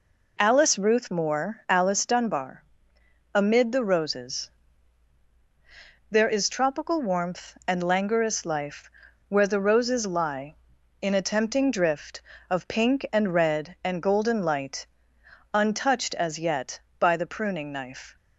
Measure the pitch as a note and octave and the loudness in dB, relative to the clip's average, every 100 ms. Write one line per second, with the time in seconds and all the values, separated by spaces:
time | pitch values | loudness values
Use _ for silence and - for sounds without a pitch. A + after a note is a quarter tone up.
0 | _ _ _ - G#3 C4 D4+ - G3+ A#3+ | _ _ _ 0 4 6 4 2 2 0
1 | - F3 D#3 D3+ F3 A3+ - F#3 F#3 G3 | 0 -2 0 -2 -4 -8 0 2 4 0
2 | - A#3+ A3+ D3+ C3 - _ _ _ _ | 0 0 0 -4 -6 -16 _ _ _ _
3 | _ _ _ G3+ G3+ A#3 A#3+ C4 G#3+ F3 | _ _ _ 0 4 2 2 0 2 0
4 | D3+ B2+ B2 - - _ _ _ _ _ | 0 -8 -10 -12 -12 _ _ _ _ _
5 | _ _ _ _ _ _ _ - - _ | _ _ _ _ _ _ _ -20 -20 _
6 | _ G#3+ A3 G#3+ F#3+ - C4+ C4+ D4+ E4 | _ 2 2 0 -2 0 0 0 -4 -2
7 | A3+ F3+ F3 F3 - - - F3+ F3 F#3 | 0 -2 -2 -8 -16 -10 -4 -2 0 0
8 | G3+ A3+ A3 G#3+ E3+ D3+ D3 - - - | 0 0 0 -4 -4 -4 -4 -12 -20 -20
9 | - _ _ G3+ G3+ G#3 G3 A3 A#3+ B3 | -20 _ _ 2 2 2 4 2 2 -2
10 | G#3 E3+ D#3+ C3+ D3 - _ _ _ _ | -2 -2 -2 -4 -10 -18 _ _ _ _
11 | G3 G3 F#3 G#3 A3 C4+ C4+ G#3+ E3+ D3 | 0 0 0 -2 0 2 0 2 0 0
12 | - - - - _ F3+ - A3 A#3 C4+ | -8 -20 -20 -20 _ -4 -2 0 2 0
13 | - G#3+ G#3 E3+ D#3+ D3+ D3 - F#3 F3+ | 0 0 2 2 2 0 -6 -8 -6 -2
14 | F#3+ G3+ A3 A3+ E3 C#3+ C3+ - - _ | 0 2 0 0 0 -2 -4 -12 -16 _
15 | _ _ - - _ G#3 G#3+ G#3+ C4+ B3+ | _ _ -20 -20 _ 0 2 0 0 0
16 | - - E3+ D#3 E3 C#3+ B2+ - _ _ | -2 -4 -4 -2 -2 -2 -4 -14 _ _
17 | F3+ E3 E3+ - G#3 F3 D3 C#3 B2+ C3 | 2 2 -4 -4 -4 -4 -8 -10 -10 -14
18 | - - _ | -20 -20 _